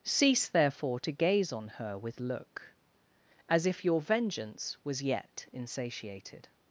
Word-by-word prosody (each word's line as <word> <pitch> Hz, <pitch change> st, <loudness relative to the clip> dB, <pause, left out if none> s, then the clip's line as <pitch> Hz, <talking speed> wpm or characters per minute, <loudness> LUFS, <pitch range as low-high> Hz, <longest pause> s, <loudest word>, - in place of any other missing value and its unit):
Cease, 270 Hz, -3 st, +5 dB
therefore, 145 Hz, -5 st, +2 dB
to 160 Hz, -, -3 dB
gaze 180 Hz, +5 st, +3 dB
on 110 Hz, -1 st, -7 dB
her 105 Hz, -4 st, -6 dB
with 115 Hz, +5 st, -9 dB
look 125 Hz, 0 st, -7 dB, 0.8 s
as 165 Hz, +1 st, +5 dB
if 185 Hz, 0 st, 0 dB
your 170 Hz, -3 st, +4 dB
vengeance 180 Hz, -, -1 dB
was 140 Hz, -1 st, -3 dB
yet 135 Hz, -1 st, -3 dB
insatiated. 120 Hz, -5 st, -8 dB
140 Hz, 135 wpm, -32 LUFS, 120-175 Hz, 0.8 s, Cease